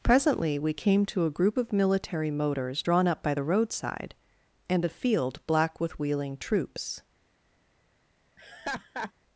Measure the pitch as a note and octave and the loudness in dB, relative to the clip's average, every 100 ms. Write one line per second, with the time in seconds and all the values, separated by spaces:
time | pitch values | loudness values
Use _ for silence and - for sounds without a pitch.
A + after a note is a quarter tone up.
0 | - C4 D4+ - D#3+ C#3+ D#3 D3+ G#3 G3 | 4 4 4 2 0 0 -2 0 4 4
1 | G3+ F#3+ D#3+ D3 F#3+ A#3 A#3 G3+ G3 F#3+ | 2 0 0 2 2 2 -2 0 2 0
2 | - D#3+ D#3 D3 D3+ C#3 B2+ C#3 - F3 | -2 -4 -2 0 0 0 -4 -4 2 4
3 | F3+ E3 D3+ C#3+ C#3 G3 A3+ - B2 - | 4 0 -2 -2 0 0 0 -4 -6 -8
4 | - - _ _ _ _ - F3+ E3 - | -12 -14 _ _ _ _ -2 0 0 -2
5 | B3 G3 C3 - - D#3 D#3+ - E3 - | 0 0 0 -6 -2 0 0 -2 -6 -4
6 | D3 C#3+ C#3 C3+ - G#3 - - - - | -2 -2 -4 -8 -2 0 0 -8 -12 -12
7 | _ _ _ _ _ _ _ _ _ _ | _ _ _ _ _ _ _ _ _ _
8 | _ _ _ _ - - C#4 C4 - - | _ _ _ _ -20 -10 -8 -8 -8 -10
9 | G#3 _ _ | -10 _ _